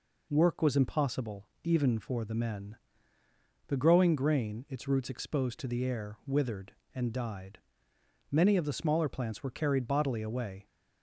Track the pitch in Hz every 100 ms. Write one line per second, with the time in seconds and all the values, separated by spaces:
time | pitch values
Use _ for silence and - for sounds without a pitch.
0 | _ _ _ 147 170 - 156 131 131 -
1 | 139 - 110 101 - _ 170 165 139 113
2 | - 123 107 113 117 104 101 110 _ _
3 | _ _ _ _ _ _ _ 131 147 175
4 | 180 143 143 151 107 107 - 131 139 135
5 | 127 123 - 143 127 - 123 120 127 120
6 | 104 101 - 139 123 101 95 _ _ 131
7 | 120 120 117 98 95 - _ _ _ _
8 | _ _ _ 147 190 196 147 135 156 160
9 | 156 - 117 107 131 - 147 139 120 143
10 | 143 117 110 123 110 95 - _ _ _